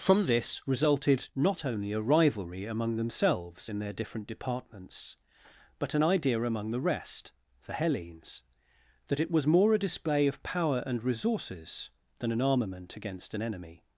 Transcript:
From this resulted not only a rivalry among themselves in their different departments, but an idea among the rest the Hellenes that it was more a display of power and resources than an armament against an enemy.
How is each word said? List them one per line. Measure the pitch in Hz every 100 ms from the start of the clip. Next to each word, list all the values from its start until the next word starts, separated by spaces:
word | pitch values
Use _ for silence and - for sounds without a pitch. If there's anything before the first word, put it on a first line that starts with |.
From | - 196
this | 165 120 - -
resulted | - 123 151 143 - 135 -
not | 135 165 190
only | 139 110 101
a | 107
rivalry | 110 156 156 110 87 92
among | 104 113 113
themselves | 113 113 - 196 92 87 - -
in | 104
their | 104
different | 101 104 113 104
departments, | 110 - 123 - 104 92 - - - _ _ - - _ _
but | 139
an | 147
idea | 156 185 139 117
among | 120 113 107
the | 123
rest | 160 120 - - - _ _ _ -
the |
Hellenes | 98 165 117 85 82 - - _ _ _ _ _ _ -
that | 139
it | 165
was | 160
more | 139 170 214
a | 214
display | 190 - 160 147 147
of | -
power | - 180 165 127 -
and | 123
resources | 120 113 220 226 - 90 80 - - _ _ _
than | 117
an | 113
armament | 135 131 104 92 90
against | - 101 92 -
an | 101
enemy. | 113 92 85 82 _